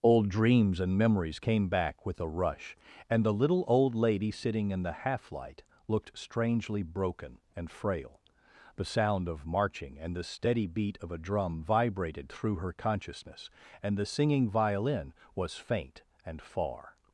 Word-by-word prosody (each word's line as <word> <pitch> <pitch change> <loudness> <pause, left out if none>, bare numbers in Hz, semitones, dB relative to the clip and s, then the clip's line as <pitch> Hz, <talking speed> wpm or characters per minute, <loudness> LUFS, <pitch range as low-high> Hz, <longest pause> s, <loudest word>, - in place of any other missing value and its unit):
Old 115 -3 +8
dreams 110 -2 +5
and 95 0 +1
memories 100 -8 +3
came 110 -4 +2
back - - -1
with - - -5
a 80 - -2
rush, 85 +3 -3 0.4
and 115 -1 +4
the 110 -1 +3
little 165 - +3
old 130 +1 +5
lady 110 -2 +2
sitting 110 -3 -1
in 95 -1 -2
the 85 -3 -6
half - - -2
light - - -11 0.3
looked 110 -1 -2
strangely 115 -3 -1
broken 85 -7 -5 0.2
and 85 -2 -9
frail. - - -5 0.5
The - - -4
sound 105 -5 +1
of 80 -3 -7
marching 80 -6 -2
and 85 +2 -6
the 90 - -5
steady 115 +5 0
beat 100 +4 -3
of 85 - -9
a 85 - -6
drum 90 -2 -2
vibrated 95 - 0
through 105 -2 -2
her 90 +1 -5
consciousness 105 +3 -5 0.3
and 100 0 -1
the 100 - 0
singing 145 -1 +3
violin 105 - +1 0.2
was - - -4
faint - - -5 0.2
and 80 -1 -11
far. - - -6
100 Hz, 165 wpm, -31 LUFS, 85-115 Hz, 0.5 s, Old